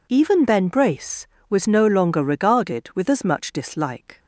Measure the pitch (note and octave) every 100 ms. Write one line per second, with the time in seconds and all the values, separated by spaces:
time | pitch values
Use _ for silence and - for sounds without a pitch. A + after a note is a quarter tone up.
0 | _ B3+ D#4 F#4+ B3+ G#3 F#3 C4 B3 C3+
1 | - - - _ _ G3 G#3+ G#3+ A3 G3
2 | F3 D#3+ C#3 C#3+ G3 B3 - A#2+ - -
3 | F#3 C#4 F#3 D3 - - - - D3 A#2
4 | - -